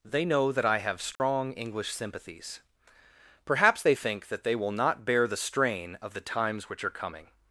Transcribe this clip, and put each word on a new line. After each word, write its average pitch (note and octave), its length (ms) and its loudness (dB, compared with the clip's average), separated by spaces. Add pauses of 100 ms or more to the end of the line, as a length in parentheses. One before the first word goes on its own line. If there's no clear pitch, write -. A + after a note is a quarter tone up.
"They C#3+ 220 -2
know C#3 260 4
that B2+ 140 0
I G#2+ 140 4
have G2+ 220 -4
strong C3 520 -2
English G#2+ 380 -6
sympathies. F#2+ 680 -10 (840)
Perhaps G3 380 4
they D3 140 6
think G#2+ 360 -2
that - 160 -6
they A#2 100 2
will G#2 180 0
not A#2+ 320 0
bear A#2+ 220 4
the G2+ 100 -2
strain F#2+ 680 -2
of G2+ 120 -10
the G2 60 -8
times A2 480 -2
which - 160 -8
are F#2+ 60 -2
coming." D#2+ 380 -10 (220)